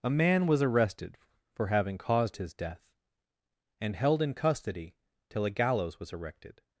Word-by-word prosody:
A 125 - 0
man 175 +6 +4
was 150 -3 +4
arrested 115 -7 +1 0.4
for - - -3
having 100 -2 +1
caused 115 0 +1
his 90 -4 -8
death, 85 +1 -10 0.8
and 105 -1 -4
held 150 +8 +3
in 145 -3 -1
custody 110 - -2 0.3
till 105 - -2
a 105 - -1
gallows 105 -7 0
was 85 - -11
erected. 85 -3 -12
110 Hz, 160 wpm, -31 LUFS, 90-140 Hz, 0.8 s, man